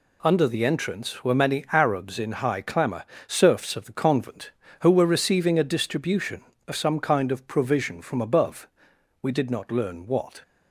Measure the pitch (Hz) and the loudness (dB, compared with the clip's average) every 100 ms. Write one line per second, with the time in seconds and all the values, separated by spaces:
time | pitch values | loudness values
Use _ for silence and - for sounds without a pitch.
0 | _ _ - 180 139 113 117 160 - 92 | _ _ 2 4 2 2 0 0 -4 -8
1 | 117 - 123 131 139 139 - 156 143 95 | -10 -6 0 2 2 0 0 2 2 0
2 | 98 95 110 104 127 98 - 170 143 85 | -6 -8 -6 -4 -2 -4 -4 -2 -2 -4
3 | - - - - 180 113 - - - - | -14 -20 -10 4 4 4 -4 -10 -10 -2
4 | 160 135 - - - _ - - 170 180 | 2 2 -2 -16 -20 _ -20 2 4 6
5 | 170 170 - 185 175 165 139 165 - 156 | 4 2 2 2 2 2 0 -2 -2 -4
6 | 165 196 - 92 _ _ - - 156 151 | -2 -2 -4 -10 _ _ -10 -4 -2 -2
7 | - 143 131 131 - 151 127 143 - - | 0 0 0 -4 -2 -2 0 0 -2 -10
8 | - 127 110 165 123 - - _ _ _ | -8 -6 0 2 0 -6 -20 _ _ _
9 | _ _ 135 131 127 117 98 117 101 87 | _ _ -4 -2 -2 -6 -4 -4 -4 -8
10 | 92 127 - - _ _ _ | -4 -4 -4 -16 _ _ _